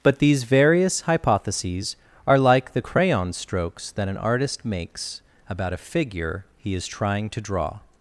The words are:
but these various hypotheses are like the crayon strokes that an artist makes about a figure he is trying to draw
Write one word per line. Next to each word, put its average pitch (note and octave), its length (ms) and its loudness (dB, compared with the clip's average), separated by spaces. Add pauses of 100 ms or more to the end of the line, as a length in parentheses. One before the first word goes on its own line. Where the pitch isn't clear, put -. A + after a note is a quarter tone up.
but C#3 160 4
these C#3+ 240 4
various D3+ 580 4
hypotheses G2+ 920 -2 (300)
are C#3 140 4
like C3 340 4
the C3 80 0
crayon A2 540 0
strokes - 580 -6
that G2+ 160 -4
an G2 100 -6
artist B2 460 -4
makes - 580 -8 (280)
about F#2 240 -4
a F2+ 40 -6
figure F#2+ 680 -6 (140)
he G2 160 -4
is F2+ 120 -6
trying G#2 440 -4
to A2+ 100 -10
draw G2 380 -6 (220)